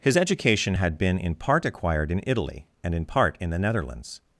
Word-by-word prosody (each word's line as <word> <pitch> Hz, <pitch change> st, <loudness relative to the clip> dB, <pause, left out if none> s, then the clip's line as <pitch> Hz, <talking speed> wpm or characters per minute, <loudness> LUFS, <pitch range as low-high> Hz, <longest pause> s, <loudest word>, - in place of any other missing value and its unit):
His 135 Hz, +5 st, +4 dB
education 115 Hz, -, +3 dB
had 90 Hz, -4 st, 0 dB
been 90 Hz, +2 st, +1 dB
in 85 Hz, -2 st, -3 dB
part -, -, +1 dB
acquired 80 Hz, 0 st, -2 dB
in 95 Hz, +3 st, -1 dB
Italy, 130 Hz, -7 st, -3 dB, 0.2 s
and 85 Hz, 0 st, -3 dB
in 85 Hz, -1 st, -2 dB
part 80 Hz, -, +1 dB
in 90 Hz, -, -5 dB
the 85 Hz, 0 st, -3 dB
Netherlands. 95 Hz, -, -4 dB
90 Hz, 205 wpm, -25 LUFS, 85-110 Hz, 0.2 s, His